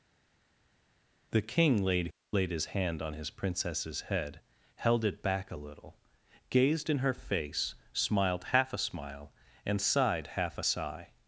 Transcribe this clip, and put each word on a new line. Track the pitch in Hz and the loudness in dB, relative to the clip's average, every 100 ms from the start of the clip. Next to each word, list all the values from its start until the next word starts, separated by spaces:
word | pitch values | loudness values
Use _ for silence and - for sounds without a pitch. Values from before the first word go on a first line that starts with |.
| _ _ _ _ _ _ _ _ _ _ _ _ _ | _ _ _ _ _ _ _ _ _ _ _ _ _
The | 113 | 0
king | - - 165 110 | 2 4 4 4
laid | 95 92 85 - _ | 4 2 0 -6 _
laid | 101 90 | 0 2
his | 85 - 101 | -2 -2 0
hand | 90 82 | 0 0
on | 80 | -4
his | 78 76 | -6 -8
princess's | - 95 90 87 82 80 76 | -4 -2 -2 -4 -4 -6 -8
head, | - 95 73 73 _ _ _ - | -4 -2 -2 -10 _ _ _ -2
held | 117 120 110 | 2 4 2
it | - | 0
back | 98 95 95 | -2 -2 -4
a | |
little, | 76 73 73 78 - _ _ _ - _ | -10 -10 -12 -16 -20 _ _ _ -20 _
gazed | 127 135 156 - | 4 4 2 0
in | 143 | 0
her | 131 | 0
face, | 123 - 92 73 - - - - | -2 -2 -2 -2 -6 -6 -8 -10
smiled | - - 104 95 90 - | -6 0 2 2 0 2
half | 131 127 | 2 2
a | 98 | -4
smile, | - 82 71 71 73 _ - - | -6 -6 -8 -10 -14 _ -20 -8
and | 107 101 | -2 0
sighed | - 139 123 87 78 | 2 2 2 2 -2
half | - 87 - | -2 -2 -2
a | |
sigh. | - - 76 78 87 _ | -2 -2 -4 -6 -14 _